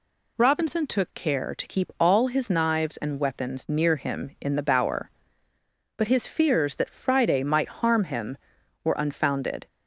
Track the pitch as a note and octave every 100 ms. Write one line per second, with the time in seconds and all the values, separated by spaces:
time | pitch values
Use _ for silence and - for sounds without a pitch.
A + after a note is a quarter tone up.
0 | _ _ _ - B3 D4 E4 E4+ D4+ -
1 | F3+ - D#3 C3+ - D3 - F#3+ F3+ -
2 | E3+ G3+ B3+ B3+ B3 E3+ D#3+ D#3+ D#3+ -
3 | D3+ C#3 C#3 - B2+ C3+ - D3+ E3 D3+
4 | C3+ D#2+ A2 - C#3+ C#3+ C#3+ B2+ G2 B1
5 | - _ _ _ _ _ _ _ _ -
6 | G#3 B3+ - - D#4 G3 C#3+ - - -
7 | - C4 A3 C3+ C#3+ D3+ - - A#3 A3+
8 | F3 B2 G#2+ C#3 _ _ _ _ D#3+ -
9 | D3 - D3 C#3 C3 - - _